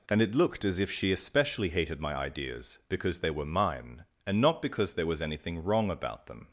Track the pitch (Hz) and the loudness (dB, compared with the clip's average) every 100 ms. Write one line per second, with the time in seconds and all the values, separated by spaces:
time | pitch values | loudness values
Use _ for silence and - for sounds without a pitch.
0 | - 104 107 127 175 - 101 90 98 - | 2 4 4 4 2 2 -2 0 0 0
1 | 95 92 - 143 143 - 95 82 80 76 | 2 2 4 2 2 0 0 2 0 -2
2 | 76 69 69 71 65 60 - - _ 92 | -4 -2 -4 -4 -6 -6 -10 -12 _ -2
3 | 92 82 82 73 73 87 98 67 60 62 | -2 0 -2 -2 -2 0 0 -2 -10 -18
4 | - _ - 101 143 160 147 - 98 - | -20 _ -2 4 4 4 -4 0 -2 0
5 | 82 78 78 76 90 85 85 110 104 76 | -2 0 -2 -4 -6 -6 0 0 0 -4
6 | 62 53 - 57 - | -6 -8 -14 -16 -16